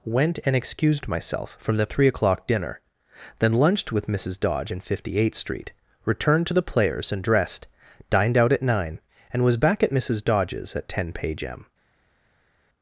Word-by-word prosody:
went 135 +9 +1
and 135 -1 +3
excused 150 +4 0
myself - - -4
from 110 - -1
the 105 - +2
three 140 +5 +3
o'clock 100 -8 +1
dinner, - - -2 0.6
then 115 0 +3
lunched 155 - +3
with 105 -1 -2
Missus 95 -2 -3
Dodge - - -2
in 90 - -6
fifty 100 0 -5
eighth 110 +3 0
street, - - -5 0.3
returned 155 +3 +2
to 180 - -1
the 180 0 +3
Players 115 -10 0
and 100 -2 -4
dressed, - - +1 0.4
dined 115 +6 +3
out 120 +2 +6
at 135 - +1
nine, 105 -11 -1 0.3
and 125 0 0
was 120 -1 +4
back 155 - +2
at - - +3
Missus 120 -5 0
Dodge's 100 -6 -1
at - - -6
ten 85 -2 -4
page 80 -3 -6
m. - - -10
115 Hz, 180 wpm, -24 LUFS, 100-135 Hz, 0.6 s, out